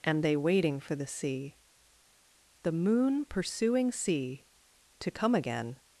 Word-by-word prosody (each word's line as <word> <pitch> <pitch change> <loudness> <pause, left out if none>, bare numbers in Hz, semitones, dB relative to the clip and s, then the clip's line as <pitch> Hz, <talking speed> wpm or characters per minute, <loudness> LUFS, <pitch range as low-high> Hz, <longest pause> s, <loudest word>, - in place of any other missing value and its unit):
And 155 0 +2
they 150 -2 +4
waiting 160 -1 +3
for 155 +2 -5
the 140 -1 -5
sea, 140 0 -5 1.1
The 170 - +1
moon 245 - +3
pursuing 235 +5 +1
sea, 135 - -2 0.5
to - - -4
come 225 +2 +2
again. 120 - -3
160 Hz, 130 wpm, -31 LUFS, 140-220 Hz, 1.1 s, they